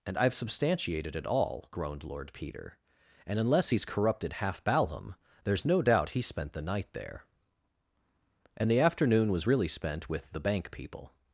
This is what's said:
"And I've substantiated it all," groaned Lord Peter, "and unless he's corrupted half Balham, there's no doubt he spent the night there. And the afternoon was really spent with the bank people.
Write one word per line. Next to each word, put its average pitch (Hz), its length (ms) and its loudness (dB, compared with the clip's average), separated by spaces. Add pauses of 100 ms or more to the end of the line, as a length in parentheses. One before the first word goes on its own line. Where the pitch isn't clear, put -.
"And 95 120 -4
I've 127 160 4
substantiated 110 800 -2
it 78 100 -4
all," 107 460 -2
groaned 73 320 -6
Lord 71 300 -10
Peter, 50 440 -10 (480)
"and 104 140 -2
unless 127 300 2
he's 107 180 2
corrupted 104 480 0
half - 300 -4
Balham, 107 520 -2 (280)
there's 101 220 0
no 170 180 4
doubt 110 280 4
he 127 100 0
spent 78 320 -2
the 78 80 -6
night 95 320 -4
there. - 320 -10 (1300)
And 107 140 2
the 120 100 6
afternoon 113 500 4
was 90 180 2
really 117 220 2
spent - 400 -4
with - 240 -4
the - 80 -6
bank 101 300 -2
people. - 420 -12 (220)